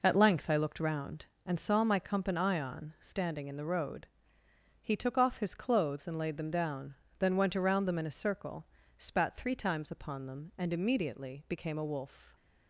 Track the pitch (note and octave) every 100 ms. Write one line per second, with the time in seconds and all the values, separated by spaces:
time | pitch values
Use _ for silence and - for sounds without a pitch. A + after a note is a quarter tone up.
0 | F#3+ G3 G#3+ E3 - D3+ D3+ - D#3+ D3+
1 | C#3 D3+ - _ - F3 - G#3+ A3+ G3
2 | - G3+ F#3+ E3+ F#3+ F3 C3+ - D3+ -
3 | - - F3 D3+ C#3+ C#3+ D3+ F3+ C#3 -
4 | - _ _ _ _ _ _ _ - G#3+
5 | B3 C4 B3+ - G3+ - - A#3 D3+ C#3+
6 | - D#3+ D#3+ D3+ D#3 F3 E3 C#3 C#3 -
7 | _ _ F#3 F#3 F#3+ F#3+ F#3 G3 F#3+ E3+
8 | D#3+ - G#3+ G3 - - - - _ _
9 | - F#3+ E3 - B3+ B3+ G3+ D#3+ D3+ -
10 | - C#3 C3+ C3+ D#3+ - F3 E3+ G3+ B3+
11 | D3+ G#2+ C3+ C3+ - E3 E3 D3+ D3+ D3
12 | C#3 - - _ _ _